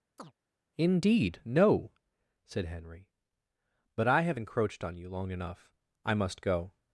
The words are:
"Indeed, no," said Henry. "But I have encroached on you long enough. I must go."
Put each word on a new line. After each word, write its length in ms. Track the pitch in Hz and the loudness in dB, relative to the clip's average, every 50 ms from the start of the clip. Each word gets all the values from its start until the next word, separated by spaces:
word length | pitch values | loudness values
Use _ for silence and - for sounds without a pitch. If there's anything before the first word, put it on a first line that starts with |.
| _ _ _ - 240 147 _ _ _ _ _ _ _ _ _ | _ _ _ -20 -20 -20 _ _ _ _ _ _ _ _ _
"Indeed, 640 | - 156 175 185 175 156 208 226 220 120 90 85 - _ | 0 2 2 2 4 4 4 4 4 2 0 -4 -6 _
no," 480 | 113 120 156 196 214 139 87 - - _ _ _ _ _ _ _ _ _ _ _ | -2 2 4 6 6 4 2 0 -8 _ _ _ _ _ _ _ _ _ _ _
said 200 | _ - 107 92 | _ -6 -6 -6
Henry. 440 | 82 82 85 85 82 82 92 95 _ _ _ _ _ _ _ _ _ _ _ _ _ _ _ _ _ _ | -6 -8 -12 -12 -14 -18 -18 -20 _ _ _ _ _ _ _ _ _ _ _ _ _ _ _ _ _ _
"But 140 | - 110 120 | 0 2 4
I 140 | 131 160 | 4 2
have 180 | 170 175 160 120 | 2 0 -4 -4
encroached 440 | 110 - - 117 110 104 - - | -8 -4 0 0 0 0 -2 -6
on 120 | - 87 87 | -10 -10 -8
you 160 | 87 87 90 | -10 -12 -8
long 200 | 95 92 95 95 | -6 -6 -6 -4
enough. 440 | 92 90 90 87 87 - _ _ _ _ _ _ _ _ | -6 -6 -6 -8 -10 -14 _ _ _ _ _ _ _ _
I 120 | _ 110 110 | _ 0 2
must 300 | 104 98 92 - - | 2 2 0 -2 -4
go." 320 | - 98 92 85 85 92 _ _ _ _ | 0 0 0 0 0 -6 _ _ _ _